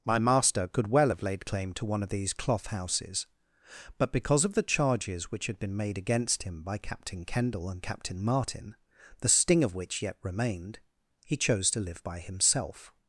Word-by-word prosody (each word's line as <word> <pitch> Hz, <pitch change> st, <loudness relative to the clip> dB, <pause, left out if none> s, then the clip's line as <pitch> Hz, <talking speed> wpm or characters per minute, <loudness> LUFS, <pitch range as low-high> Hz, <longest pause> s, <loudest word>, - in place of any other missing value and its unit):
My 115 Hz, +1 st, +2 dB
master 125 Hz, -4 st, +5 dB
could 105 Hz, +5 st, -2 dB
well 145 Hz, +5 st, +5 dB
have 115 Hz, -, -2 dB
laid 95 Hz, -2 st, -4 dB
claim 95 Hz, -3 st, -5 dB
to 110 Hz, -, -6 dB
one 105 Hz, -1 st, -2 dB
of 95 Hz, -, -8 dB
these 100 Hz, -3 st, -2 dB
cloth -, -, -2 dB
houses; 95 Hz, -2 st, -2 dB, 0.7 s
but -, -, +1 dB
because 145 Hz, +4 st, +3 dB
of 205 Hz, -, -2 dB
the 220 Hz, -, +3 dB
charges 105 Hz, -, 0 dB
which -, -, -4 dB
had -, -, -7 dB
been 100 Hz, -1 st, -6 dB
made 105 Hz, -1 st, -4 dB
against 120 Hz, +5 st, 0 dB
him 85 Hz, -4 st, -11 dB
by 100 Hz, +5 st, -5 dB
Captain 95 Hz, -2 st, -10 dB
Kendall 110 Hz, -4 st, -3 dB
and 90 Hz, -1 st, -9 dB
Captain 95 Hz, +1 st, -7 dB
Martin, 115 Hz, -3 st, -2 dB, 0.5 s
the -, -, -1 dB
sting 170 Hz, -3 st, +8 dB
of 100 Hz, -10 st, -1 dB
which 90 Hz, -1 st, -5 dB
yet -, -, -5 dB
remained, 100 Hz, 0 st, -5 dB, 0.5 s
he 150 Hz, -, -2 dB
chose 100 Hz, -9 st, +3 dB
to 115 Hz, -, -1 dB
live 85 Hz, -3 st, -9 dB
by 85 Hz, 0 st, -9 dB
himself. 95 Hz, +2 st, +2 dB
100 Hz, 195 wpm, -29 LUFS, 95-120 Hz, 0.7 s, sting